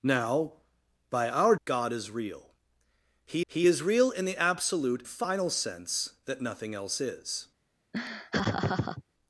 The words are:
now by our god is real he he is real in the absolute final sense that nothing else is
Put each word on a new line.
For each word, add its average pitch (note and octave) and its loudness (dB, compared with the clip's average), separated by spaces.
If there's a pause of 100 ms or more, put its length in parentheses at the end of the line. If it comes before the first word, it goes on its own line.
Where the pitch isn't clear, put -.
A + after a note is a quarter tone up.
now C3 2 (580)
by A#2+ 0
our F3+ 6
god A#2+ 0
is A2 -6
real G#2 -8 (760)
he E3+ -2
he F3 4
is D#3 6
real A#3+ 6
in F#3 -2
the F#3 -4
absolute E3 0
final F#3 -2
sense - -4 (100)
that C3 -6
nothing G#2+ -6
else G2 -6
is - -6 (1800)